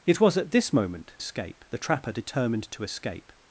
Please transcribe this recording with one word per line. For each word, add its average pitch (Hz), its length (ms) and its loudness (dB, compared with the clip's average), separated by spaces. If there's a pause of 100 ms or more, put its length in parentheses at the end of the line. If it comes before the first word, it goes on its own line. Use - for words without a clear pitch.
It 175 140 4
was 202 180 6
at - 140 -2
this - 220 2
moment 90 440 0
escape - 560 -10
the 117 60 -6
trapper 139 340 -2
determined 113 600 -2
to - 120 -8
escape. - 480 -10 (180)